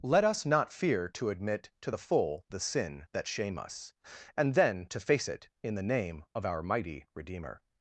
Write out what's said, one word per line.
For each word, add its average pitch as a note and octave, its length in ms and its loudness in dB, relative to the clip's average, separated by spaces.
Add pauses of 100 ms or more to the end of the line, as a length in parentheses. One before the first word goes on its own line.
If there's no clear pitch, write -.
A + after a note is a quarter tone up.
Let D#3+ 200 6
us G#3+ 240 2
not D3 260 4
fear G#2+ 360 2
to - 200 -2
admit G2+ 400 -2 (120)
to C#3 100 -4
the A#2 80 -2
full E2+ 540 0
the F#2 100 -8
sin D#2 520 -4
that F2+ 120 -2
shame G2+ 320 -4
us, - 360 -12 (420)
and C#3 180 2
then A2 360 4
to - 100 -6
face - 260 2
it - 220 -8 (140)
in A2 120 -2
the G2 80 -2
name F#2+ 420 -2 (100)
of G2+ 100 -4
our E2+ 180 -2
Mighty F2+ 420 -4 (100)
Redeemer. D#2+ 480 -10 (180)